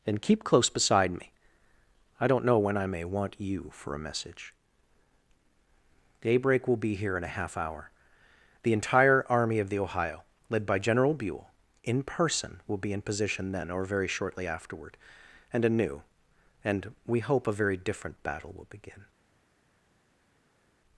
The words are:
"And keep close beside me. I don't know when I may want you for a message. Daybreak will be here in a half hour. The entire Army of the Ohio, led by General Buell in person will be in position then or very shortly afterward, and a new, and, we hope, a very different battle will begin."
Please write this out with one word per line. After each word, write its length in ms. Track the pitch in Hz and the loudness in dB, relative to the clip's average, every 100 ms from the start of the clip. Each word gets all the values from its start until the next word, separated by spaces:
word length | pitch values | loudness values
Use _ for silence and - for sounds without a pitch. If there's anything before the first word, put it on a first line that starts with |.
"And 160 | - 104 | -2 -2
keep 220 | - 214 | 4 2
close 260 | - 139 - | 6 4 4
beside 420 | 120 - 101 92 | 0 4 4 4
me. 200 | 90 - _ _ _ _ _ _ _ _ _ | -2 -12 _ _ _ _ _ _ _ _ _
I 80 | 127 | 2
don't 180 | 127 | 2
know 140 | 123 117 | 4 4
when 180 | 101 101 | 4 0
I 80 | |
may 180 | 95 87 | -2 -4
want 320 | 87 98 98 - | -4 -4 -4 -6
you 320 | 98 95 - | -6 -6 -8
for 200 | - - | -12 -8
a 60 | 73 | -8
message. 540 | 76 - - - - _ _ _ _ _ _ _ _ _ _ _ _ _ _ _ _ _ | -6 -10 -12 -16 -20 _ _ _ _ _ _ _ _ _ _ _ _ _ _ _ _ _
Daybreak 460 | 113 123 135 131 127 | 2 2 4 2 2
will 100 | 117 | 0
be 180 | 110 | 0
here 220 | 95 104 92 | -2 -2 -2
in 60 | |
a 40 | 85 | -4
half 300 | - 85 95 | -6 -6 -6
hour. 340 | 80 76 - _ _ _ _ _ _ _ | -6 -8 -16 _ _ _ _ _ _ _
The 120 | 117 | 0
entire 520 | 110 - 131 135 135 - | 2 4 6 6 6 4
Army 300 | 120 117 110 | 2 2 0
of 100 | 98 | 0
the 100 | 101 | -2
Ohio, 440 | 92 90 82 78 _ _ _ | -2 -2 -4 -6 _ _ _
led 160 | 110 104 | -2 0
by 120 | 98 | 0
General 360 | 107 117 131 | 2 4 2
Buell 360 | 151 101 67 - _ _ _ | 0 -6 -8 -12 _ _ _
in 200 | - 123 | -2 -2
person 560 | 139 - 165 - - 90 - | -2 0 0 0 -6 -14 -6
will 100 | 101 | -4
be 140 | 104 | -4
in 100 | 98 | -4
position 500 | - 101 104 - 95 | -4 -2 -2 -2 -4
then 180 | 95 82 | -6 -4
or 140 | 90 | -4
very 240 | 95 101 92 | -2 0 0
shortly 380 | - 95 - 90 | -2 -6 -4 -6
afterward, 520 | 80 - 85 73 - - - - - _ | -6 -10 -14 -14 -20 -20 -20 -20 -20 _
and 120 | 123 | 0
a 60 | 113 | 2
new, 320 | 113 90 71 - _ _ _ _ _ | 2 0 -4 -14 _ _ _ _ _
and, 300 | 107 101 90 - - | -2 -2 -4 -14 -2
we 140 | 117 | -2
hope, 280 | 110 135 113 | 2 0 0
a 40 | |
very 240 | 104 101 95 | 0 0 0
different 460 | 101 98 90 - | -4 -6 -10 -8
battle 300 | - 76 76 | -8 -8 -12
will 160 | - - | -18 -18
begin." 360 | 104 - 107 98 _ _ _ _ _ _ _ _ _ _ _ _ _ _ _ _ _ _ | -20 -20 -20 -20 _ _ _ _ _ _ _ _ _ _ _ _ _ _ _ _ _ _